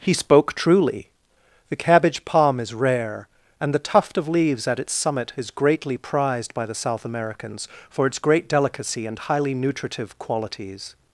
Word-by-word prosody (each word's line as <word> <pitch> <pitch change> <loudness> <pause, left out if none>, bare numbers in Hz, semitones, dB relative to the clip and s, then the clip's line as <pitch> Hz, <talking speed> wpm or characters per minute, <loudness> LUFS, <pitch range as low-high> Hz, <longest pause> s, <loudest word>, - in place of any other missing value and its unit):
He 185 - +2
spoke 145 -2 +5
truly; 180 +3 +3 0.6
the - - -4
cabbage 170 0 +4
palm 145 -6 +4
is 115 0 -7
rare, 115 -4 -1 0.3
and 150 -1 -2
the 150 - +1
tuft 205 +3 +2
of 180 -5 -1
leaves 160 -8 +1
at 125 0 0
its 130 - -4
summit 135 -7 -1
is 125 -6 -7
greatly 145 -1 0
prized 130 -2 -3
by 115 - -4
the 115 0 -9
South 115 -1 -4
Americans 110 -2 -8 0.2
for 135 - 0
its 135 - -2
great 155 +1 +2
delicacy 140 -5 -1
and 110 0 -9
highly 145 -3 -1
nutritive 130 -5 -5
qualities. 105 -3 -7
130 Hz, 165 wpm, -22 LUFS, 115-150 Hz, 0.6 s, spoke